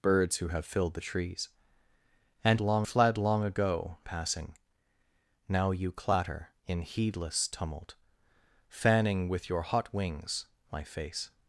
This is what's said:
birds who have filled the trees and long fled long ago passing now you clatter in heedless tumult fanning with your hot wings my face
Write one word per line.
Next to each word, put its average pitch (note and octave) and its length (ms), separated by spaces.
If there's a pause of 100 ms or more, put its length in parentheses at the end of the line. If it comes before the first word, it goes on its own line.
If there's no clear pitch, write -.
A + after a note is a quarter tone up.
birds F#2+ 360
who F2 100
have D#2+ 180
filled F2 300
the - 120
trees F2+ 420 (920)
and A2+ 180
long G#2+ 260
fled A2+ 360
long G#2+ 260
ago F2+ 560
passing D#2+ 560 (920)
now F#2+ 240
you F#2 200
clatter E2+ 580 (160)
in F2 160
heedless F#2 680
tumult - 460 (760)
fanning G#2+ 600
with F2+ 200
your F2 140
hot A2+ 320
wings F2 520 (260)
my D2+ 120
face - 460 (200)